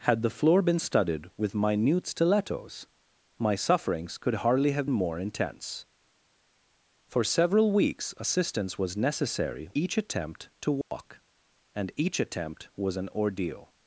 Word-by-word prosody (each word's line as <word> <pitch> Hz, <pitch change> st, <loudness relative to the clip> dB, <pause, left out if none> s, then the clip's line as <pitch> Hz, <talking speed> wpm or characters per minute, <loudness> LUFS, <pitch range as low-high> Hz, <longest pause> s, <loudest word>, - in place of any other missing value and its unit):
Had 115 Hz, -2 st, +3 dB
the 115 Hz, -, +2 dB
floor 165 Hz, +8 st, +5 dB
been 170 Hz, -1 st, +3 dB
studded 85 Hz, -, 0 dB
with 105 Hz, -2 st, -2 dB
minute 105 Hz, +11 st, +2 dB
stilettos 195 Hz, +5 st, 0 dB, 0.5 s
my 105 Hz, -3 st, +1 dB
sufferings 100 Hz, -, 0 dB
could 125 Hz, -, -1 dB
hardly 125 Hz, +6 st, +3 dB
have 140 Hz, -1 st, -1 dB
more 90 Hz, -9 st, 0 dB
intense. 105 Hz, +2 st, -5 dB, 1.2 s
For -, -, +1 dB
several 210 Hz, +6 st, +4 dB
weeks 205 Hz, 0 st, +1 dB
assistance 105 Hz, -, -1 dB
was 90 Hz, -2 st, -2 dB
necessary 80 Hz, +4 st, -1 dB
each 180 Hz, +9 st, -1 dB
attempt 80 Hz, -, -4 dB
to 150 Hz, -, 0 dB
walk, 140 Hz, 0 st, -7 dB, 0.6 s
and 100 Hz, -3 st, -4 dB
each 170 Hz, +5 st, 0 dB
attempt 80 Hz, -3 st, -4 dB
was 95 Hz, -1 st, -2 dB
an 95 Hz, +1 st, -4 dB
ordeal. 100 Hz, -5 st, -3 dB
110 Hz, 135 wpm, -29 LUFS, -, 1.2 s, floor